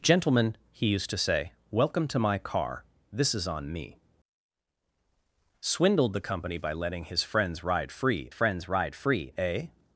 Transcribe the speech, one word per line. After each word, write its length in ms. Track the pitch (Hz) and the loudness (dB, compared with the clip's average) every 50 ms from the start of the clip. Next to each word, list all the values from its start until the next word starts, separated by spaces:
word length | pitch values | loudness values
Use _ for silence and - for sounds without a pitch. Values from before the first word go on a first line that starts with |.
Gentlemen, 560 | - - 165 185 - 156 131 120 113 110 110 - _ _ | 6 6 4 4 6 4 4 4 4 2 -2 -6 _ _
he 160 | _ - 123 | _ -2 0
used 240 | 107 101 98 - - | 2 2 2 0 -4
to 60 | 104 | -4
say, 340 | 92 - - 85 76 76 87 _ _ _ _ | -4 0 0 0 0 -2 -4 _ _ _ _
welcome 380 | 104 110 135 156 - 175 160 | 0 2 2 2 2 -2 -2
to 100 | 139 - | 0 0
my 220 | 131 110 104 101 98 | 0 2 2 0 0
car. 460 | - - - 95 71 62 64 - - _ _ _ _ _ - | -4 -4 -2 -2 -2 -2 -6 -10 -14 _ _ _ _ _ -4
This 220 | 110 143 - - | -2 0 0 0
is 120 | 104 85 | -2 -2
on 240 | 90 80 76 71 71 | -4 -4 -4 -4 -4
me." 280 | 82 85 65 - - _ _ _ _ _ _ _ _ _ _ _ _ _ _ _ _ _ _ _ _ _ _ _ _ _ _ _ _ _ _ _ _ _ | -6 -6 -8 -10 -14 _ _ _ _ _ _ _ _ _ _ _ _ _ _ _ _ _ _ _ _ _ _ _ _ _ _ _ _ _ _ _ _ _
"Swindled 540 | - - - - 165 196 208 170 131 110 98 | -6 -6 0 4 4 4 6 6 4 4 2
the 140 | 101 - | -2 -4
Company 300 | - 98 87 85 87 87 | -4 -6 -4 -4 -6 -6
by 160 | 82 - 78 78 | -4 -4 -4 -4
letting 320 | 82 85 87 90 87 85 | -2 -4 -4 -4 -6 -8
his 160 | - 90 82 | -6 -4 -6
friends 420 | - - - 110 101 87 82 78 85 | -6 0 2 2 2 2 -2 -4 -2
ride 280 | 87 90 85 73 69 | 0 0 0 -2 -4
free 400 | - - 131 131 113 78 64 64 | -6 0 0 0 0 0 -4 -8
friends 400 | - - 117 110 95 87 82 - | -2 0 0 0 0 -2 -4 -2
ride 260 | 92 95 87 76 - | 0 0 0 -2 -4
free, 380 | - - 139 135 95 71 65 - | -4 0 0 0 0 -2 -6 -4
eh?" 340 | - 92 87 87 107 165 165 _ _ _ _ _ | -2 -2 -2 -2 -4 -6 -8 _ _ _ _ _